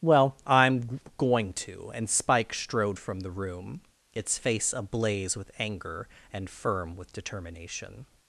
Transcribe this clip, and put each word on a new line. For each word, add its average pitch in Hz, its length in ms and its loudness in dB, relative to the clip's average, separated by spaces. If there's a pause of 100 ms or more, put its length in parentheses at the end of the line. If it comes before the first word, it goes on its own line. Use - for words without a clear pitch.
"Well, 143 440 6
I'm 131 540 4 (180)
going 117 360 2
to!" 92 400 -10
and 113 160 -4
Spike - 440 4
strode 104 460 0
from 95 220 -6
the 92 120 -8
room, 95 500 -8 (320)
its - 240 -4
face - 360 0
ablaze 104 640 -2
with 98 240 -10
anger 95 480 -6 (240)
and 95 180 -6
firm 90 460 -2
with 92 160 -16
determination. 92 960 -12 (240)